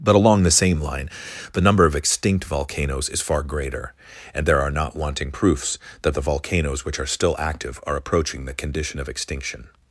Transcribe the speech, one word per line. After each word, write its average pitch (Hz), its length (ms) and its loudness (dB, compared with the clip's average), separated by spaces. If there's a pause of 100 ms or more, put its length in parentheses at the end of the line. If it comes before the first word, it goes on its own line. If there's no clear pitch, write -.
But 104 120 6
along 104 280 8
the 87 80 6
same 87 300 4
line 69 280 -6 (440)
the 98 80 0
number 95 240 6
of 76 100 2
extinct 95 500 0
volcanoes 71 640 -4
is 69 120 -4
far 73 220 -2
greater, 67 500 -6 (400)
and 82 120 -4
there 76 160 4
are 71 100 0
not 76 240 -4
wanting 73 360 -4
proofs 73 500 0 (240)
that 76 120 0
the - 60 0
volcanoes 73 640 -2
which 73 160 -6
are 76 60 -4
still - 320 0
active 73 460 -6
are 73 120 -4
approaching 71 500 -2
the 67 80 -10
condition 76 460 -6
of 69 100 -8
extinction. - 600 -10 (220)